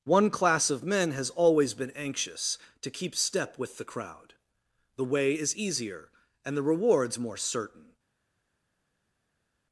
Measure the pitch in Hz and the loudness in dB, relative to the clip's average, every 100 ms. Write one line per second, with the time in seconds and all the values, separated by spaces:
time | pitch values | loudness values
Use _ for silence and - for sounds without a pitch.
0 | - 185 208 - 180 160 - 135 151 202 | 4 4 4 4 4 4 2 -2 0 0
1 | 170 139 131 - 170 156 135 107 131 135 | 0 -2 -6 4 6 6 2 0 -8 -6
2 | 143 - - 80 - - - _ 135 - | -8 -6 -8 -6 -6 -6 -12 _ -12 -8
3 | 180 - - 185 135 - 123 - 107 123 | -6 -2 -2 -2 -4 -6 -8 -8 -10 -8
4 | 98 78 - _ _ _ _ _ _ - | -10 -14 -20 _ _ _ _ _ _ -6
5 | 131 143 139 151 147 196 208 147 110 87 | -2 2 2 0 -2 -2 -4 -4 -6 -10
6 | 80 _ _ _ 139 143 139 165 233 160 | -18 _ _ _ -6 -2 0 2 4 4
7 | 123 110 120 95 - 123 104 82 78 _ | 2 -4 -8 -6 -4 -4 -6 -12 -20 _
8 | _ _ _ _ _ _ _ _ _ _ | _ _ _ _ _ _ _ _ _ _
9 | _ _ _ _ _ _ _ | _ _ _ _ _ _ _